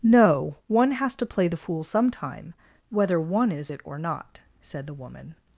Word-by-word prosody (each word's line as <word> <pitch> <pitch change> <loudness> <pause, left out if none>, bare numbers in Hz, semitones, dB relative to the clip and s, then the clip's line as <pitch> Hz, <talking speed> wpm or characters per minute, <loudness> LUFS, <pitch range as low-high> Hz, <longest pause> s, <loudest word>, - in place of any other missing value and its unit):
"No, 215 - +6
one 240 +5 +4
has 270 -1 -1
to 245 - -2
play 190 -5 0
the 170 0 -3
fool 160 0 -5
sometime, 215 -3 -2 0.4
whether 200 -5 +2
one 205 +9 +1
is 150 -2 -7
it 145 -2 -9
or 140 - -11
not," 165 +1 -7 0.2
said 145 -1 -10
the 150 - -10
woman. 140 +4 -15
175 Hz, 185 wpm, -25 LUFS, 155-230 Hz, 0.4 s, No